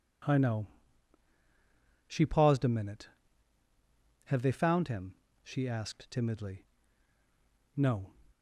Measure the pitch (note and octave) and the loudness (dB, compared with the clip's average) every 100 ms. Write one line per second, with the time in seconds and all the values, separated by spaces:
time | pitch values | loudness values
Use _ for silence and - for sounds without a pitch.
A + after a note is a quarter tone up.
0 | _ _ - C#3+ C3 A2 G2+ - _ _ | _ _ 2 2 4 0 -6 -14 _ _
1 | _ _ _ _ _ _ _ _ _ _ | _ _ _ _ _ _ _ _ _ _
2 | _ - D#3+ - D3+ C3+ C3 A2+ G2+ G#2 | _ 0 2 4 4 4 2 0 -4 -10
3 | - _ _ _ _ _ _ _ _ _ | -18 _ _ _ _ _ _ _ _ _
4 | _ _ - C3 C3 - E3+ F3 E3+ G#2+ | _ _ -4 -2 0 0 2 2 0 -6
5 | F#2+ - _ _ - - B2+ A2+ G#2 - | -8 -16 _ _ -12 -6 -4 -6 -8 -12
6 | - C3 A#2 A2 G2+ F#2+ _ _ _ _ | -10 -4 -2 -4 -8 -12 _ _ _ _
7 | _ _ _ _ _ _ _ - C#3 G#2+ | _ _ _ _ _ _ _ -2 0 0
8 | F#2+ - - _ | -8 -18 -20 _